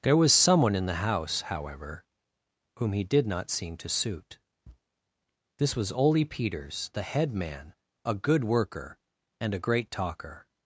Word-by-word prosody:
There 140 +3 +5
was 160 -4 +8
someone 155 - +7
in 95 -1 -2
the 90 - -3
house, 85 -6 -1
however, 75 +1 -10 0.7
whom 115 -4 -2
he 100 0 -1
did 140 +7 +2
not 90 -3 -5
seem 85 -3 -4
to - - -11
suit; - - -3 1.2
this 145 -1 0
was 105 -6 -3
Ole 150 +6 +3
Peters, 100 - -6
the - - -5
head 145 +2 -1
man, 75 -6 -8 0.3
a 115 -2 -2
good 145 +8 +1
worker 115 -3 -2 0.4
and 110 -2 -3
a 95 - -4
great 120 +2 -1
talker. 90 -3 -8
105 Hz, 160 wpm, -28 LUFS, 85-135 Hz, 1.2 s, was